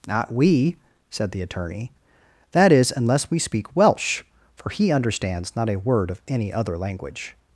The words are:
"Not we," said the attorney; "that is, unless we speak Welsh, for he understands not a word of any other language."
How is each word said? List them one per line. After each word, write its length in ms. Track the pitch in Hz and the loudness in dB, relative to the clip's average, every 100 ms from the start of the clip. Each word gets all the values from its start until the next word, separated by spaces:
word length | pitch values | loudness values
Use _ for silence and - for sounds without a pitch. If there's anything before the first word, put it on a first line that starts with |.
| - | -4
"Not 240 | 107 - | -4 -2
we," 460 | 113 170 147 143 - _ _ _ | 0 2 4 0 -4 _ _ _
said 220 | - 104 | -6 -6
the 100 | 95 | -4
attorney; 500 | 87 95 87 95 123 _ _ _ _ _ _ | -8 -8 -8 -8 -12 _ _ _ _ _ _
"that 200 | 165 196 | 4 6
is, 220 | 139 127 | 6 6
unless 340 | - 117 139 - | 0 0 0 0
we 100 | 170 | -4
speak 360 | - 110 101 | -2 -6 -4
Welsh, 480 | 151 202 - - - - _ _ | 4 4 4 -4 -6 -10 _ _
for 140 | - - | -12 -10
he 220 | - 208 | 0 2
understands 640 | 143 117 - 95 87 90 | 2 0 -2 -4 -4 -6
not 140 | - 113 | -4 -2
a 80 | 98 | -2
word 340 | 110 117 90 | 0 0 0
of 100 | 90 - | -6 -6
any 240 | 131 101 | -4 -2
other 260 | 107 104 85 | -4 -4 -4
language." 580 | 95 95 71 - - _ _ | -6 -8 -10 -12 -16 _ _